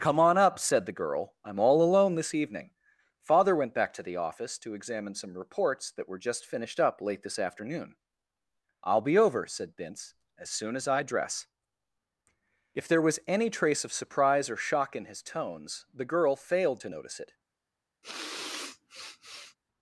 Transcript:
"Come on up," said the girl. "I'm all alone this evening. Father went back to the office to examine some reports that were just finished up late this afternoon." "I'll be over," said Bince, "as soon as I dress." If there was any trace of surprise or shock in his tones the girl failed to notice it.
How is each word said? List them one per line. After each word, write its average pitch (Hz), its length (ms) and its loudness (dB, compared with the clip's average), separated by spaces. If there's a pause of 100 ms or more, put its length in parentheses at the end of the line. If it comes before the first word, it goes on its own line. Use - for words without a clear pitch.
"Come 151 180 4
on 170 160 8
up," 190 220 6
said 113 300 2
the 98 120 -10
girl. 80 440 -4
"I'm 98 160 -6
all 139 240 8
alone 190 320 6
this 160 180 -4
evening. 143 380 -4 (480)
Father 190 360 6
went 131 200 0
back 107 180 2
to - 100 -10
the 87 140 -6
office 87 400 -4
to 113 160 -10
examine 104 400 -6
some 95 240 -12
reports 135 540 -2
that - 180 -10
were 95 80 -8
just 120 260 -6
finished - 360 -8
up 147 220 2
late 101 200 -4
this - 160 -8
afternoon." 107 580 -6 (880)
"I'll 104 200 2
be 143 140 0
over," 151 300 4
said - 300 -10
Bince, - 400 -12 (240)
"as 90 100 -14
soon 110 260 -6
as 131 120 -4
I 139 160 0
dress." 123 420 -4 (1300)
If - 140 -8
there 165 140 4
was 156 260 2
any 208 240 0
trace 151 340 0
of 117 80 -12
surprise 139 560 2
or 110 80 -6
shock - 380 -2
in 107 100 -8
his 101 160 -16
tones 87 720 -10
the 127 120 -6
girl 147 300 2
failed 170 460 0
to 110 100 -10
notice 78 320 -12
it. - 160 -14 (2500)